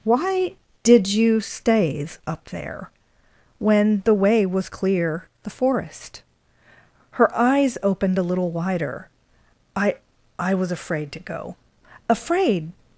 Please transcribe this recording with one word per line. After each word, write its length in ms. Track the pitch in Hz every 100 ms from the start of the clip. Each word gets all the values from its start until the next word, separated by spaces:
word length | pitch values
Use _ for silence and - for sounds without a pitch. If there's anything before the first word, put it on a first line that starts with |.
"Why 520 | 214 247 359 381 359 - _ _
did 240 | - 240 190
you 340 | 208 226 220
stays 760 | - - - 226 165 - 147 -
up 240 | - 160 -
there 400 | 170 - - 175 _ _ _ _ _ _ _
when 420 | 208 208 208 208
the 80 | 226
way 320 | 208 196 226
was 240 | 190 190 185
clear 640 | - 190 185 170 160 - _
the 80 | -
forest." 720 | - 254 247 156 - - - _ _ _ _ _ - _ _ _
Her 240 | - 233 -
eyes 420 | 247 277 277 -
opened 340 | 202 190 190 185
a 60 |
little 280 | 175 180 180
wider. 580 | 165 180 185 139 - - _ _ _ _ _ _
"I 220 | 202 202 - _ _ _ -
I 160 | 180
was 160 | 190 185
afraid 400 | 175 - 160 147
to 60 | -
go." 380 | - - - - _ _ _ - -
"Afraid! 640 | 220 - 349 359 185 156 - _